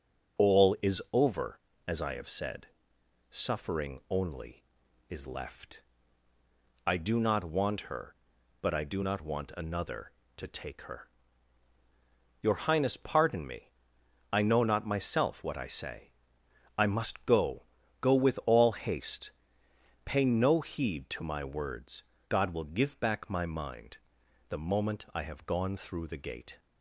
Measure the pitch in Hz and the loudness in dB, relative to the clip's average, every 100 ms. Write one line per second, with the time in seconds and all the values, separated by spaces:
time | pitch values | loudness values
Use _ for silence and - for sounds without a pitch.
0 | _ _ _ - 101 98 95 - 98 95 | _ _ _ 2 6 10 8 8 0 0
1 | - 120 139 85 60 - _ _ - 82 | 0 2 2 0 -6 -8 _ _ -6 -4
2 | 76 62 - - 69 - - _ _ _ | -4 -6 -6 -6 -6 -8 -16 _ _ _
3 | _ _ _ - - 110 - 80 71 67 | _ _ _ -4 -2 -2 -2 -4 -4 -10
4 | _ 95 90 65 58 - _ _ _ _ | _ -2 -2 -6 -12 -16 _ _ _ _
5 | _ 78 67 65 64 - - - _ _ | _ -10 -8 -8 -10 -14 -20 -20 _ _
6 | _ _ _ _ _ _ _ _ - 90 | _ _ _ _ _ _ _ _ -2 -2
7 | 85 117 113 107 85 85 101 104 - 60 | 0 0 2 0 0 0 0 -2 -8 -10
8 | - _ _ _ _ _ 92 78 73 95 | -12 _ _ _ _ _ -2 -2 -4 -2
9 | 98 98 78 73 71 - 82 85 80 57 | -2 -4 -4 -6 -6 -8 -6 -4 -4 -8
10 | - _ _ - - - 73 - - 64 | -12 _ _ -12 -10 -8 -10 -12 -12 -14
11 | - _ _ _ _ _ _ _ _ _ | -14 _ _ _ _ _ _ _ _ _
12 | _ _ _ _ 107 98 - 160 131 - | _ _ _ _ 0 2 2 2 2 -4
13 | - 156 160 92 69 58 - _ _ _ | 0 2 2 -2 -8 -12 -14 _ _ _
14 | _ _ _ 104 107 117 113 107 104 101 | _ _ _ 2 4 4 4 2 0 -2
15 | - 160 101 - 80 65 64 - 69 55 | 0 0 0 -2 -8 -6 -4 -4 -4 -10
16 | - _ _ _ _ _ _ - 104 98 | -18 _ _ _ _ _ _ 0 2 0
17 | - - - 113 78 64 _ _ _ _ | -4 -8 4 4 4 -4 _ _ _ _
18 | 131 135 131 - - 117 120 - - 76 | 4 6 4 2 4 6 6 4 -4 -4
19 | - - - _ _ _ _ _ _ _ | -4 -8 -10 _ _ _ _ _ _ _
20 | - 139 135 113 127 160 - - 127 78 | -2 2 4 4 4 4 0 -4 -2 -2
21 | 65 - 82 73 69 73 71 60 - - | -8 -8 -4 -4 -4 -4 -6 -8 -12 -18
22 | _ _ _ 101 95 82 76 85 143 - | _ _ _ 0 0 -2 -4 -2 -2 -2
23 | 113 107 - 92 85 80 71 58 57 - | -4 -4 -4 -4 -2 -4 -6 -10 -18 -20
24 | _ _ _ _ _ 76 82 101 107 104 | _ _ _ _ _ -6 0 0 0 -4
25 | - 82 78 73 - 87 95 98 - 87 | -6 -8 -8 -10 -4 -2 -2 -6 -6 -6
26 | 82 76 69 60 - - _ _ | -6 -8 -10 -10 -14 -20 _ _